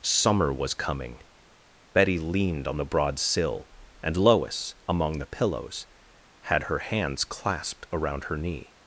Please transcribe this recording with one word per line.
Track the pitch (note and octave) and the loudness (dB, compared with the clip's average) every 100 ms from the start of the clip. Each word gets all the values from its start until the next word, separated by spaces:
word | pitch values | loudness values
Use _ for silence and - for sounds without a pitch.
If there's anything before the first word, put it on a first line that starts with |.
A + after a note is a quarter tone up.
Summer | - - A2 G#2 D2+ | 0 2 4 4 4
was | C2+ C2+ | 2 -2
coming. | - - C#2+ A#1+ A#1+ - - - - - - - | -2 -4 -4 -6 -12 -20 -20 -20 -20 -20 -20 0
Betty | G2+ G2 F2+ | 2 4 2
leaned | D#2+ F#2+ F#2+ D2+ C2 | 0 0 0 0 -2
on | D2 | -4
the | C#2+ | 0
broad | E2 C#2+ C#2+ | 2 2 0
sill, | - - D#2+ G1+ - - - - | -2 0 0 -4 -10 -20 -20 -8
and | - E2+ | -2 6
Lois, | G#2+ G#2+ B1+ - - - - | 6 6 2 -6 -10 -8 -2
among | F2 D#2 D#2 | 0 0 -2
the | C#2+ | -8
pillows, | - A2+ B1+ A#1+ - - - - - - - | -2 -2 -2 -8 -12 -14 -20 -20 -20 -20 -18
had | - D#2 | -2 -2
her | - D2+ | 0 -4
hands | - G#2+ D#2+ C#2 | -2 -2 -2 -2
clasped | - - G2+ E2+ - - - | -6 -4 -4 -4 -6 -10 -6
around | E2 D2+ C#2+ - | -4 -2 -4 -4
her | D#2 | -4
knee. | E2+ D2 - - | -4 -6 -12 -20